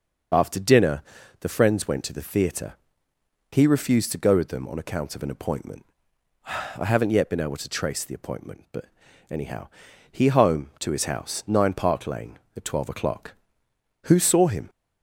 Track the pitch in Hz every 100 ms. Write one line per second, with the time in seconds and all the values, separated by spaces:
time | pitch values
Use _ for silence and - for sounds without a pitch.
0 | _ _ _ 82 82 95 98 127 87 71
1 | - - - _ - - 110 104 - 67
2 | - - - 101 87 - - - _ _
3 | _ _ _ _ _ - 147 143 - 120
4 | - 87 104 95 78 65 65 80 - 85
5 | 73 - 69 65 - 71 - - _ _
6 | _ _ _ _ - - - - 101 117
7 | 110 107 82 85 78 71 - - 78 73
8 | - - - 64 - - _ - - _
9 | _ _ _ 78 67 62 - - - -
10 | _ - 131 135 104 78 69 _ - 71
11 | - 62 - - - 107 98 92 92 76
12 | - 60 57 - _ - - 76 69 -
13 | 71 - - _ _ _ _ _ _ _
14 | - 175 - 170 180 92 - _ _ _